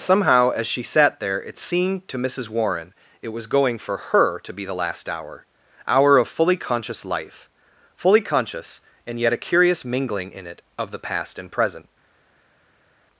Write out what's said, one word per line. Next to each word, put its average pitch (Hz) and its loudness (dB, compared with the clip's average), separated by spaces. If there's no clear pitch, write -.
Somehow 151 4
as 113 -2
she - -6
sat 147 2
there 98 -4
it - -14
seemed 185 -2
to 131 -8
Missus 123 -4
Warren 95 -2
it 120 -10
was 113 -8
going 127 2
for 101 -6
her 104 2
to - -12
be 95 -8
the 95 -6
last 87 -4
hour 80 -10
hour 139 6
of 120 4
fully 170 2
conscious 117 -6
life 85 -6
fully 208 4
conscious 123 -4
and 120 -8
yet 117 2
a 120 -4
curious 175 2
mingling 117 -4
in 92 -14
it 87 -14
of 104 -6
the 104 -10
past 87 -6
and 92 -12
present. 95 -2